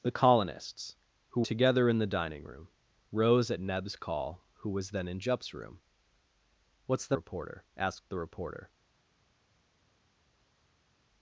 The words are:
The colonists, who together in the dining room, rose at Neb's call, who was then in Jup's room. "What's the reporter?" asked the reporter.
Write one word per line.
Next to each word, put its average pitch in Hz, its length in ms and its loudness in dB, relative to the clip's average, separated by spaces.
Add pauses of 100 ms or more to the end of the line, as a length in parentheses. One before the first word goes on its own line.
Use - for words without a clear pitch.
The 123 80 0
colonists, - 840 2 (340)
who 120 120 0
together 123 480 4
in 113 100 2
the 110 80 0
dining 80 360 -4
room, 69 260 -16 (440)
rose 117 380 6
at 92 100 -2
Neb's 95 340 -4
call, 78 480 -6 (180)
who 107 100 -6
was 95 200 -4
then 95 160 -4
in 90 140 -6
Jup's 120 340 -4
room. 57 240 -14 (1080)
"What's 127 200 -2
the 143 100 0
reporter?" - 520 -6 (120)
asked - 320 -4
the 95 100 -6
reporter. 82 520 -8 (2500)